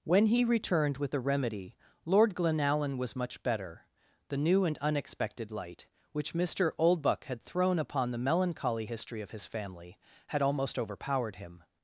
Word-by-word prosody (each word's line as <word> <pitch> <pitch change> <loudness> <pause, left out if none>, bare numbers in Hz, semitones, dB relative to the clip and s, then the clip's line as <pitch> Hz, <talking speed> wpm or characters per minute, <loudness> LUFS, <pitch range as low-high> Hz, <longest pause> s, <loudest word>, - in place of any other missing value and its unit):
When 190 +6 +6
he 235 +3 +5
returned 175 - +2
with 140 -2 -3
the 145 - 0
remedy, 120 -8 -2 0.3
Lord 205 +5 +6
Glenallan 150 -5 +1
was 125 -2 -4
much 125 -1 -5
better. 100 -9 -3 0.4
The 140 - -3
new 175 +7 +4
and 160 -4 0
unexpected 145 -6 -3
light 100 -5 -9 0.2
which 150 +2 -4
Mister 175 -1 +1
Oldbuck 165 -2 +3
had 125 -5 -7
thrown 180 -1 +1
upon 130 -5 -1
the 120 +1 -4
melancholy 150 -8 +1
history 115 0 -6
of 100 - -10
his 110 -2 -8
family 95 -4 -9 0.3
had 145 - -1
almost 140 0 +1
overpowered 110 0 -2
him. 85 -4 -14
140 Hz, 160 wpm, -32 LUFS, 115-165 Hz, 0.4 s, When